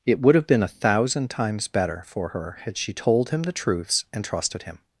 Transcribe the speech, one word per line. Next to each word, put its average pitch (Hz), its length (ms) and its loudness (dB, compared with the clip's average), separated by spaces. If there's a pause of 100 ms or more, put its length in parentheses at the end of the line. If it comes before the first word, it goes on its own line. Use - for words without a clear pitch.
It 113 140 4
would 139 160 8
have 156 120 2
been 117 160 0
a 92 40 0
thousand 123 600 0
times 107 380 -4
better 87 380 -2
for 87 240 -6
her 87 340 -8
had 98 140 -8
she - 160 -6
told 117 360 2
him 156 140 -2
the 175 80 -4
truths - 600 -2
and 104 140 -6
trusted - 380 -4
him. 82 160 -14 (200)